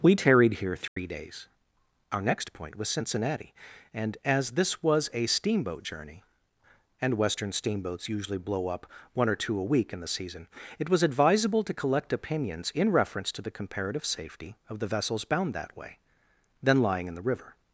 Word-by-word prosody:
We 175 +4 +9
tarried 125 - +8
here 95 -3 -3
three 90 0 -7
days. 90 - -11 0.6
Our - - -2
next - - 0
point - - -13
was - - -3
Cincinnati: - - -2 0.4
and 110 -1 -4
as 135 -3 +2
this 185 +6 +1
was 155 -1 +3
a 115 -1 -1
steamboat 205 - +1
journey, 75 +4 -10 0.8
and 130 -3 +1
western 105 -1 +1
steamboats 95 -4 -3
usually 100 -2 -4
blow 95 0 -3
up 90 0 -6 0.3
one 125 -1 +2
or 105 - +2
two 115 -3 -2
a 95 - -2
week 95 - +2
in 100 - -8
the 85 - -10
season, 90 -1 -5 0.3
it 155 - -4
was 185 -1 +4
advisable 200 - +5
to 190 -2 -4
collect 140 +1 -1
opinions 130 - -3
in 195 +8 +2
reference 165 - +2
to - - -9
the - - -7
comparative - - -5
safety - - -5
of 110 - -9
the 110 - -3
vessels 110 +1 -1
bound 180 +4 0
that - - -8
way, - - -14 0.6
then 135 0 +6
lying 95 -7 +1
in 85 - -8
the 85 - -7
river. - - -3
110 Hz, 185 wpm, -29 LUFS, 95-150 Hz, 0.8 s, We